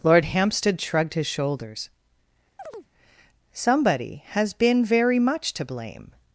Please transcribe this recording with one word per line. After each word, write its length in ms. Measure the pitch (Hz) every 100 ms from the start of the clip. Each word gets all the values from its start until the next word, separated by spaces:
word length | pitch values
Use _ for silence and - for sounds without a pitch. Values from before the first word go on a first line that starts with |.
Lord 220 | 160 170
Hampstead 560 | 160 185 202 - 208 175
shrugged 360 | - 160 160
his 120 | 165 147
shoulders. 600 | - 143 139 113 107 - _ _ _ _ _ _ - 698 453 - _ _ _ _ _ _
"Somebody 720 | - - 269 240 135 110 143 -
has 260 | 202 214
been 280 | - 233 247
very 360 | 220 233 240 247
much 340 | 247 311 -
to 120 | -
blame." 480 | 131 127 113 - 95 - _